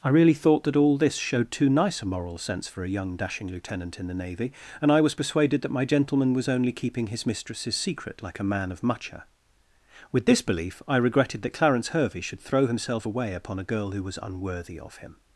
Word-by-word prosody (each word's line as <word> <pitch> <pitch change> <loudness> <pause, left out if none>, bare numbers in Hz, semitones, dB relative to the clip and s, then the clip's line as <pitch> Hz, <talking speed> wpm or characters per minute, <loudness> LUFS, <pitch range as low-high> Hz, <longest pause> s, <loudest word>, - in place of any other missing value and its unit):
"I 130 - +1
really 160 +3 +8
thought 155 0 +4
that 145 -1 0
all 145 -1 +6
this 150 -1 +3
showed 120 -3 0
too 140 - +3
nice 165 +6 +3
a 100 - -7
moral 90 -2 -6
sense - - -5
for 95 - -9
a 90 - -5
young 95 -2 -4
dashing 95 +1 -6
lieutenant 90 0 -9
in 90 - -7
the 90 - -7
navy, 90 +7 -5 0.3
and 150 -1 +6
I 150 - +7
was 150 -1 +4
persuaded 150 0 +1
that - - -4
my 130 -1 0
gentleman 135 -2 +3
was 130 -1 -1
only 125 -2 +2
keeping 120 -2 -4
his 115 +2 -6
mistress's 115 -4 -3
secret - - -4
like - - -10
a 100 0 -2
man 95 -2 -2
of 90 - -13
mucha. 120 -1 -4 0.9
With - - +1
this - - +7
belief, 85 +3 -4
I 135 - +3
regretted 125 +2 +2
that 125 - -5
Clarence 140 -7 +3
Hervey 135 - -1
should 95 - -7
throw 135 +4 +2
himself 120 -2 -3
away 110 -1 -3
upon 95 +2 -8
a 95 - -6
girl 105 0 -3
who 100 -1 -5
was 95 0 -8
unworthy 90 -2 -8
of - - -17
him." - - -18
120 Hz, 225 wpm, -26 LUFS, 95-140 Hz, 0.9 s, really